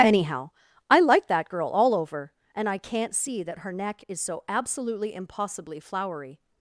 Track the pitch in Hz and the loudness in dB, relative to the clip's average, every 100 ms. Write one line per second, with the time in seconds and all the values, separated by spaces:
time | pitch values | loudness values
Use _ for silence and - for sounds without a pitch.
0 | 220 202 156 135 139 _ _ _ _ 311 | 6 6 2 -6 -8 _ _ _ _ 6
1 | 330 330 - 170 160 175 147 190 254 202 | 8 6 4 0 0 -4 0 4 4 4
2 | 156 151 143 _ _ - 214 196 - 226 | -2 -8 -10 _ _ -6 -4 -4 -6 -6
3 | 226 - - 233 165 170 185 180 202 214 | -4 -4 -4 -6 -8 -10 -10 -6 -6 -8
4 | - 175 - 165 - 214 247 - 240 214 | -12 -8 -6 -8 -4 -4 -4 -6 -4 -4
5 | 214 185 185 - 202 - 160 156 - 190 | -6 -8 -10 -6 -6 -8 -12 -14 -8 -6
6 | 190 156 135 151 _ _ | -6 -8 -12 -18 _ _